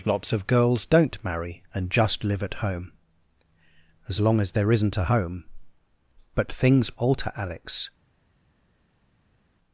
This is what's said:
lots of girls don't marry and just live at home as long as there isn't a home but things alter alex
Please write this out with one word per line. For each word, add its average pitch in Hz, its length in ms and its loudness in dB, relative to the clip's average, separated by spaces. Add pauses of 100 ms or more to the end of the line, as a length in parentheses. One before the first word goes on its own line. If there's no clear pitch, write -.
lots 104 280 0
of 104 140 -4
girls 120 380 2
don't 160 380 2
marry 85 400 -6 (100)
and 92 180 -4
just - 320 2
live 101 180 -2
at 98 140 -6
home 92 380 -6 (1160)
as 90 100 -2
long 110 200 4
as 98 140 -2
there 104 180 2
isn't 107 260 2
a 95 80 0
home 90 420 -2 (920)
but - 160 -2
things 131 400 4
alter 127 440 -2
alex - 540 -6 (1800)